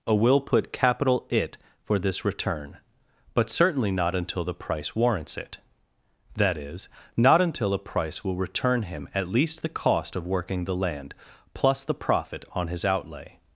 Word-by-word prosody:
A 110 - +4
will 125 +6 +5
put 120 -5 +1
capital 125 0 +2
it - - 0 0.3
for 105 -2 +1
this 95 0 -2
return, 95 -7 -3 0.6
but 115 -2 +2
certainly 135 - +3
not 90 -1 0
until 90 -1 -2
the - - -4
price 75 0 -5
warrants 115 -8 +1
it; - - -9 0.8
that 100 -5 +2
is, 75 +6 -9 0.3
not 130 +9 +8
until 125 - 0
a 100 - 0
price 95 -5 -4
will 95 -2 -2
return 120 +6 0
him 80 -7 -9
at 95 -2 -1
least 155 - +1
the - - -3
cost - - 0
of 90 -2 -4
working 90 0 -2
the 95 0 -2
land, 80 -7 -3 0.4
plus 135 0 +2
the 155 +3 -1
profit - - -2
on 90 -1 -2
his 85 +1 -3
outlay. 95 -1 -3
100 Hz, 175 wpm, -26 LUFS, 90-125 Hz, 0.8 s, not